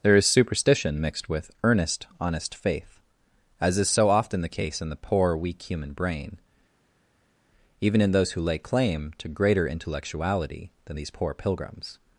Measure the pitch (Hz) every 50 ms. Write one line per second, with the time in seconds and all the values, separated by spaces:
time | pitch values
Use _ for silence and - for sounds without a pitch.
0 | - 104 101 101 - - - 131 120 - 104 - - - 139 - - 82 73 76
1 | 78 76 - - - - 82 78 - - _ _ - 117 120 98 82 80 - -
2 | - - _ _ 85 87 82 76 - - - - - 98 78 71 - - - _
3 | _ _ _ _ _ _ _ _ _ _ _ _ - 92 90 101 98 - - -
4 | 107 101 101 107 107 - - 92 85 85 - - 101 78 - - 82 80 73 -
5 | - - 104 98 92 90 82 80 85 90 85 _ - - 92 80 76 73 71 -
6 | 90 90 82 73 67 - 92 - _ _ _ _ _ _ _ _ _ _ _ _
7 | _ _ _ _ _ _ _ _ _ _ _ _ _ _ _ _ 98 104 104 110
8 | 104 98 95 98 92 - - 92 82 85 80 78 - - - 123 131 107 80 76
9 | 76 76 - - - 82 76 - 101 104 104 95 85 65 73 82 - 82 76 71
10 | - - - 78 80 92 101 92 78 67 76 76 87 85 _ _ _ - 76 73
11 | 73 - - - 92 78 67 - - 101 92 - - - - - - - - _
12 | _ _ _